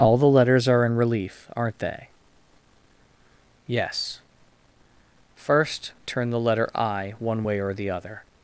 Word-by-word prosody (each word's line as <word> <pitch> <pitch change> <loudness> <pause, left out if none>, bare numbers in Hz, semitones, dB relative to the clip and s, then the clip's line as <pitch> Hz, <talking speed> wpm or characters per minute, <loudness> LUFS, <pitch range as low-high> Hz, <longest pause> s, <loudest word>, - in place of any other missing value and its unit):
All 115 +2 +7
the 145 - +4
letters 130 -2 +6
are 120 -1 +5
in 115 -1 +1
relief, 115 -5 -1
aren't 115 -1 -3
they?" - - -7 1.6
"Yes." - - -3 1.2
"First, - - 0
turn 120 -1 -3
the 120 - -1
letter 115 -1 +1
I 100 -3 -3
one 110 -1 -3
way 105 -1 -1
or 100 0 -3
the 100 0 -6
other." 90 -2 -8
115 Hz, 135 wpm, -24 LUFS, 105-120 Hz, 1.6 s, All